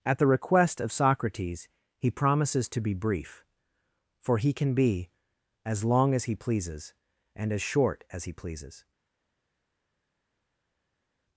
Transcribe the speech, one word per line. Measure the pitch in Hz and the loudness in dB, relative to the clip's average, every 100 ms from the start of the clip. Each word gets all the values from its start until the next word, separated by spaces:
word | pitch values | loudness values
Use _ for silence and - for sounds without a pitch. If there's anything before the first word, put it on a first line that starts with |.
At | - 135 | -2 4
the | 139 | 4
request | 131 - 185 175 - | 4 4 4 4 0
of | 117 | -6
Socrates | - 135 135 113 - 90 87 - _ _ _ | 2 2 2 -2 -4 -6 -8 -14 _ _ _
he | 123 | -4
promises | - 143 147 143 135 117 | 0 0 2 0 -2 -2
to | 123 | -4
be | 107 | -4
brief; | 92 110 92 71 - _ _ _ _ _ _ _ _ | -2 -2 -2 -6 -18 _ _ _ _ _ _ _ _
for | - 117 | -2 0
"he | 139 | 0
can | 135 139 | 0 0
be | 127 131 92 87 _ _ _ _ _ | 2 2 2 -6 _ _ _ _ _
as | 113 107 | -6 -2
long | 113 123 135 | 2 4 4
as | 127 | 2
he | 120 | -2
pleases, | 104 - 110 87 76 - _ _ _ _ - | -6 -2 -2 -4 -12 -14 _ _ _ _ -8
and | 107 | -4
as | 104 | -4
short | - 143 120 - - | -2 0 0 -2 -12
as | 90 | -12
he | 90 | -12
pleases." | 82 90 78 67 - _ _ _ _ _ _ _ _ _ _ _ _ _ _ _ _ _ _ _ _ _ _ _ _ _ | -10 -10 -10 -14 -20 _ _ _ _ _ _ _ _ _ _ _ _ _ _ _ _ _ _ _ _ _ _ _ _ _